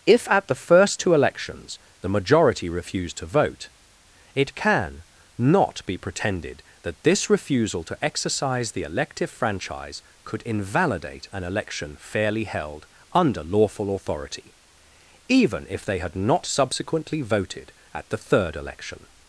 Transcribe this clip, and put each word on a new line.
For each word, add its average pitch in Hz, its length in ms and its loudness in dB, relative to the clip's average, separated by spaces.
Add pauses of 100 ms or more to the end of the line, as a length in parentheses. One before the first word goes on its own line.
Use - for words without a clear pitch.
If 233 260 8
at 196 160 4
the 131 80 0
first 185 440 6
two 180 140 4
elections - 640 0 (240)
the - 80 -4
majority 101 600 4
refused 87 480 -6
to 85 100 -10
vote, 92 420 0 (640)
it 139 220 -2
can 90 480 0 (340)
not 147 480 2
be 95 100 -4
pretended 90 680 -6 (180)
that - 220 -10
this 175 260 2
refusal 117 540 0
to - 180 -10
exercise 131 720 -4
the 95 100 -6
elective 107 480 -4
franchise 73 720 -4 (220)
could - 220 -8
invalidate 104 880 -2
an 95 100 -6
election 87 560 -6
fairly 107 460 -2
held 76 420 -8 (240)
under 123 320 2
lawful 101 500 0
authority, - 600 -8 (760)
even 156 420 4
if 95 140 -6
they 98 140 -2
had 85 180 -6
not 110 300 0
subsequently 156 760 -2
voted 101 520 -4 (200)
at 76 140 -10
the 90 100 -4
third 90 380 0
election. - 540 -12 (180)